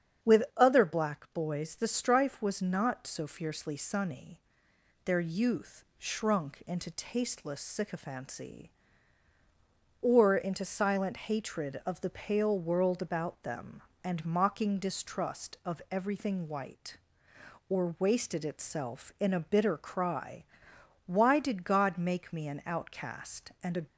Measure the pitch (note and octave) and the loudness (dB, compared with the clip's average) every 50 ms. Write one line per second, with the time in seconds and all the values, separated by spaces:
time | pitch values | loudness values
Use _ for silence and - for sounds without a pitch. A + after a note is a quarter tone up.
0 | _ _ _ _ _ A3+ A3 G#3+ - - _ - B3 C4 B3+ C#4 G#3 D#3 E3+ E3 | _ _ _ _ _ 8 8 8 8 0 _ 8 8 10 10 8 6 6 2 0
1 | D#3 D3 D3 _ - _ _ F3 D#3+ D#3 D3+ C#3+ D#3 D#3+ - - A3+ A3 - - | 0 0 -4 _ -14 _ _ -4 -2 -2 -2 -4 -6 -8 -6 -4 -4 -2 -2 -2
2 | - - B3 C4 C#4 C4 - - A3 G3+ F#3+ - F#3 F#3 F#3 F#3+ G#3+ B3 - - | 2 4 4 4 4 2 -2 -2 -4 -4 -2 0 -2 0 0 2 0 0 -2 -4
3 | - - - - D#3 D3 - - E3 D#3 D3+ - - D#3+ D3 C#3 - - - G3+ | -8 -10 -6 -6 -6 -8 -8 -6 -6 -6 -6 -6 -6 -6 -6 -6 -6 -4 -2 -2
4 | G3 F3 C3 B2+ - - E3 - _ _ _ _ _ _ _ _ _ _ _ _ | -2 -4 -6 -10 -14 -18 -20 -20 _ _ _ _ _ _ _ _ _ _ _ _
5 | _ - F3+ F3 E3+ E3 E3 G3 A#3+ B3 A3 D3+ - - - - - _ _ _ | _ 0 0 2 0 -2 -2 0 0 2 0 -2 -6 -12 -20 -20 -20 _ _ _
6 | - - - - A3+ G#3+ G#3+ F#3+ D#3+ E3+ - - - - F3 F3 - E3+ E3 - | -8 -8 -6 -2 2 2 2 2 0 -4 -12 -14 -10 -6 -6 -6 -6 -6 -10 -10
7 | - - - A#3+ B3 - - - - D#3 C#3+ - - - - - G#3 - - D#3 | -12 -4 -4 -2 -2 -2 -6 -8 -8 -8 -8 -6 -6 -6 -4 -4 -4 -4 -6 -10
8 | - D3+ C3+ B2+ C3+ - - - C3 - - - - - _ _ _ _ _ _ | -8 -8 -8 -8 -8 -10 -10 -10 -10 -12 -12 -16 -18 -20 _ _ _ _ _ _
9 | _ _ _ _ _ _ _ _ _ _ _ _ _ _ _ _ _ _ _ _ | _ _ _ _ _ _ _ _ _ _ _ _ _ _ _ _ _ _ _ _
10 | - B3 A#3+ A#3+ G#3+ G3 G3 F#3+ - G3 F#3+ - G3 - - - G#3+ G3 G3 G3 | 2 6 8 8 8 8 6 4 2 -2 -4 -4 -4 -6 -2 0 2 2 2 2
11 | F#3+ F#3 E3+ - - - G#3+ A3 G#3 - - E3+ D3+ C#3 C#3 C3+ - F3+ F3+ - | 0 -2 -4 -8 -4 -2 -2 -2 -2 -6 -6 -6 -6 -6 -6 -4 -4 -4 -4 -4
12 | - F3+ - - - - G#3 G#3 G#3+ G#3+ G#3 F#3+ E3 E3 F3 F3+ F#3 F#3 F3+ F3+ | -6 -6 -6 -8 -6 -2 0 0 2 2 0 0 0 0 2 2 4 2 2 0
13 | F#3 D#3+ F3 E3 E3 F3 - _ - C3+ A#2+ - - - - - - _ _ _ | -4 -4 -2 -2 -2 -4 -6 _ -6 -6 -6 -6 -8 -14 -16 -18 -20 _ _ _
14 | - F#3 F3+ D#3+ D#3 E3 E3 F3 F#3 G3+ - - A3+ G#3 G3+ F#3+ F3+ F#3+ - - | -6 -4 -4 -4 -4 -2 2 2 2 2 2 0 0 0 0 0 -2 -4 -4 -6
15 | - - - - F3 - - - - - - _ _ F3+ E3 - - _ F#3+ F#3+ | -8 -8 -4 -4 -4 -4 -4 -8 -12 -14 -14 _ _ -6 -6 -6 -8 _ -6 -4
16 | F3+ G3+ G3+ F#3+ - G#3 G3 F#3 E3 D#3 D#3 C#3 C3+ - - _ _ - - - | -4 -4 -6 -4 -4 -4 -2 -2 -4 -6 -6 -8 -8 -10 -14 _ _ -16 -16 -16
17 | _ _ _ _ _ _ - - - - - - _ _ F#3+ F#3 F3+ F3 D#3+ _ | _ _ _ _ _ _ -20 -20 -20 -20 -20 -20 _ _ 0 0 0 0 0 _
18 | F#3 G3 A#3 A#3+ - - - E3+ D3+ D3+ - - - - - E3 C3+ A#2+ - - | 2 2 2 2 0 -4 -4 -4 -4 -4 -6 -6 -8 -6 -4 -4 -4 -4 -8 -10
19 | - - - _ G#3 F#3+ F#3+ F3 D#3 - G#3 G#3 G#3+ G#3+ E3 - - - - F#3+ | -14 -18 -4 _ 0 0 0 0 0 2 2 4 4 4 0 -2 -8 -8 -4 -2
20 | F3+ F3+ E3 - - - - F3 - _ - - - - - - - _ _ _ | -2 0 -2 -4 -6 -8 -14 -16 -18 _ -20 -20 -20 -20 -20 -20 -20 _ _ _
21 | _ - F3 G3 A3+ B3 C#4+ D4+ - C#4 A#3 F3+ F3 - G3 G3 G3+ G3 E3+ F3+ | _ -2 4 6 6 6 6 4 2 0 -4 -4 0 2 4 4 4 2 0 -2
22 | E3+ F3+ F3+ F3+ - - - D#3+ D3+ D3 C#3+ D3 - - E3+ E3+ - - - - | -2 -2 -2 -2 -4 -8 -10 -8 -6 -6 -8 -8 -6 -4 -4 -4 -6 -8 -12 -10
23 | - B2 A2+ - - - - - - - - _ - F3+ E3+ F3 D#3 - _ | -8 -8 -8 -10 -10 -12 -12 -12 -12 -16 -16 _ -6 -4 -2 -4 -4 -6 _